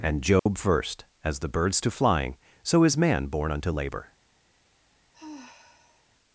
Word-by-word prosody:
And 75 -2 -2
Job 100 +1 +3
first, - - -1 0.2
"As 80 -3 -4
the - - -5
birds 90 +3 +1
to - - -1
flying, 65 -1 +1 0.3
so 170 -1 +5
is 155 -3 +5
man 160 - +2
born 75 +2 -4
unto 75 +4 -3
labor." 70 -3 -6
80 Hz, 130 wpm, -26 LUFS, 75-100 Hz, 0.3 s, so